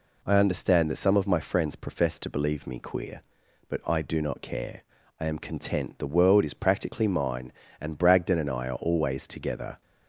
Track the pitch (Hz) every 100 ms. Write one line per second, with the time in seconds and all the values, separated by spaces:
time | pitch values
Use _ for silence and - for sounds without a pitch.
0 | _ _ - 101 101 85 - 87 80 -
1 | 98 101 98 85 - 92 80 76 - -
2 | 82 - - 78 73 76 - 60 - 58
3 | 57 98 _ _ _ _ _ - - 82
4 | 76 80 76 - - 64 57 52 _ _
5 | _ _ 80 78 - 78 - 78 67 -
6 | 71 80 92 101 76 - 95 98 - -
7 | 110 85 69 62 64 _ - _ 78 76
8 | 87 92 87 85 73 62 64 62 - 85
9 | 71 67 - - 69 60 53 - _ _